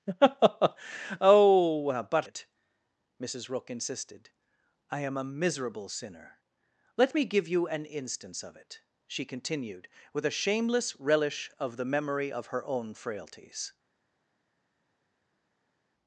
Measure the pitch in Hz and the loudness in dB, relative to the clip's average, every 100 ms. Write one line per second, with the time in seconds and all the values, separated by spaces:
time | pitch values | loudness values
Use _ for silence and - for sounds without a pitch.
0 | - 180 262 - 220 - 170 - - - | -8 4 4 6 4 4 0 0 -16 -12
1 | - 190 196 208 202 190 170 156 143 123 | -10 4 8 10 10 8 6 2 0 -2
2 | 110 160 - - - _ _ _ _ _ | 0 0 0 -16 -20 _ _ _ _ _
3 | _ _ 120 127 113 127 - 120 - 127 | _ _ -10 -10 -6 -8 -6 -10 -8 -8
4 | - 98 - _ _ _ _ _ _ 143 | -10 -16 -20 _ _ _ _ _ _ -6
5 | 139 135 135 139 175 135 123 107 98 - | -4 -6 -6 -2 -2 -2 -6 -6 -10 -10
6 | 110 82 80 _ _ _ _ _ _ - | -12 -16 -20 _ _ _ _ _ _ 0
7 | 262 311 214 202 165 175 170 160 151 147 | 2 2 0 0 2 0 0 -4 -6 -8
8 | 127 - 98 85 92 78 - - _ _ | -8 -12 -12 -14 -14 -18 -20 -20 _ _
9 | _ - 135 127 - 156 117 92 - - | _ -10 -8 -8 -6 -6 -6 -10 -16 -20
10 | - 147 143 - 196 214 233 240 - - | -8 -4 -2 -2 -2 0 0 -2 -2 -6
11 | 139 156 147 - - _ 135 117 127 143 | 2 2 2 -4 -12 _ -8 -6 -4 -2
12 | 147 143 143 123 - 127 - 127 113 104 | -2 -4 -4 -6 -6 -8 -4 -6 -6 -10
13 | 123 104 80 - - - - _ _ _ | -8 -8 -12 -18 -16 -12 -12 _ _ _
14 | _ _ _ _ _ _ _ _ _ _ | _ _ _ _ _ _ _ _ _ _
15 | _ _ _ _ _ _ _ _ _ _ | _ _ _ _ _ _ _ _ _ _